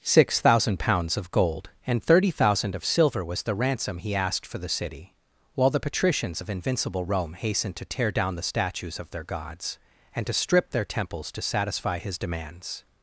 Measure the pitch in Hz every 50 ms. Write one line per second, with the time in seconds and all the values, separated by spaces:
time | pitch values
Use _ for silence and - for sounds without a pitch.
0 | _ - - 160 135 - - - - 139 117 113 - - 98 - - - 104 90
1 | 85 82 - - 87 - - 110 95 82 80 - - - _ _ _ - 123 117
2 | - - 160 185 185 196 - - 131 107 104 - - 101 92 92 - - - 170
3 | 160 143 - 110 87 82 90 - - - 104 98 123 135 135 113 - - 90 85
4 | 80 107 101 98 95 92 - - - - - 101 90 87 - - 87 78 73 71
5 | 85 - _ _ _ _ _ _ _ _ _ - 127 135 123 139 - 151 - -
6 | - 185 151 - - 92 82 - 87 - 101 92 - 135 127 - - 113 87 92
7 | 90 85 98 95 85 80 85 - - 110 104 - - 104 90 - - _ - -
8 | 123 107 - 113 95 92 90 85 - - - 117 98 90 - - - 82 - -
9 | 87 - - 85 80 - 92 80 78 78 82 - - - - _ _ _ _ _
10 | _ _ _ 120 107 - 107 - - - 175 180 - _ - 123 104 - - 117
11 | 98 - - 80 76 - - 104 - - - 104 101 101 - - - 107 90 85
12 | - 101 90 - - 87 85 82 80 78 82 87 - - - - _ _ _ _